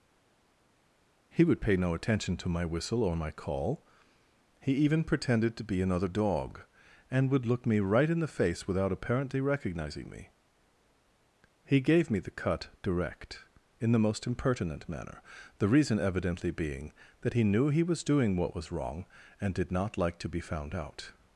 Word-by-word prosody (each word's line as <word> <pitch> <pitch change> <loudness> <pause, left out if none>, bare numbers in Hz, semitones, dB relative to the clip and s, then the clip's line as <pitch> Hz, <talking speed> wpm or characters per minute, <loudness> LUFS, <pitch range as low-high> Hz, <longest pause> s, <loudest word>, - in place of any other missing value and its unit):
He 165 - +7
would 165 - +3
pay 100 -5 +3
no 90 -2 +1
attention 95 +1 -1
to 90 - -5
my 85 0 -1
whistle 85 +8 -2
or 85 -5 +1
my 80 -2 -4
call. - - -4 0.7
He 135 - +1
even 150 +2 +4
pretended 115 -8 +1
to 120 - -8
be 100 -3 -2
another 95 +1 +1
dog, 90 - -1 0.5
and 130 +1 +3
would 135 -4 +2
look 125 +1 0
me 110 -3 +4
right 110 +11 +4
in 170 0 +2
the 160 - 0
face 85 -8 -1
without 95 0 +1
apparently 130 +7 -1
recognizing 105 - -3
me. - - -16 1.3
He 140 - +4
gave 160 +3 +5
me 105 - +2
the - - -9
cut - - -2
direct, 90 0 -4 0.3
in 115 +1 +2
the 110 -2 +5
most 110 +2 -2
impertinent 120 - -2
manner; - - -10 0.4
the 100 - +2
reason 135 -5 +5
evidently 90 -2 -1
being 75 -3 -6 0.3
that - - -1
he 120 -2 +3
knew 110 +8 +4
he 160 +4 +4
was 170 -2 -1
doing 130 -10 +3
what 90 - -1
was - - -8
wrong, - - -6 0.3
and 100 -2 -2
did 90 0 -3
not 95 +4 -2
like 85 -3 -1
to - - -6
be 85 0 -5
found 75 -4 -7
out. - - -9
105 Hz, 175 wpm, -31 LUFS, 90-130 Hz, 1.3 s, He